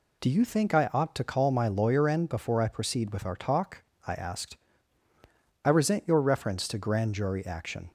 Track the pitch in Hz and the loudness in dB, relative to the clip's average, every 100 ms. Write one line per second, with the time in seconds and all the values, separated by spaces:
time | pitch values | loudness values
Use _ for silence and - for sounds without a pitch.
0 | _ _ 127 160 240 214 214 156 127 127 | _ _ 0 2 2 0 2 2 2 0
1 | 156 - 127 131 139 127 117 98 110 135 | -2 -4 -4 0 2 2 2 2 2 4
2 | 151 156 170 117 - 113 110 - - 123 | 2 2 -2 -4 -2 0 0 -2 -4 -2
3 | 107 107 95 87 - 147 190 - _ _ | -4 -4 -6 -6 0 0 -2 -12 _ _
4 | - 90 87 - - - _ _ _ _ | -8 -6 -6 -8 -12 -16 _ _ _ _
5 | _ _ - _ _ _ 143 160 139 208 | _ _ -20 _ _ _ 4 4 4 0
6 | - 160 139 131 113 92 - 110 107 107 | 2 2 4 0 0 -4 -4 -4 0 0
7 | 113 101 98 95 95 82 - 98 87 | 0 -2 -2 -2 -4 -8 -8 -12 -12